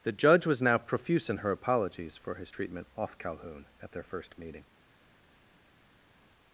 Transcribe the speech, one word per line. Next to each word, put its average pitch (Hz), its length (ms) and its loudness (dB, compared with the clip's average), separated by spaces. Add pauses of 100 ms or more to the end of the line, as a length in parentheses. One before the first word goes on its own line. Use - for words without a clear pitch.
The 113 80 -2
Judge 156 360 6
was 127 160 2
now 120 160 6
profuse - 500 0
in 104 80 -2
her 101 140 0
apologies 90 640 -2
for 92 180 -8
his 92 160 -12
treatment 90 380 -8 (100)
off 107 220 -6
Calhoun 78 480 -10 (160)
at 90 80 -16
their 87 140 -10
first - 340 -12
meeting. 78 260 -14 (1900)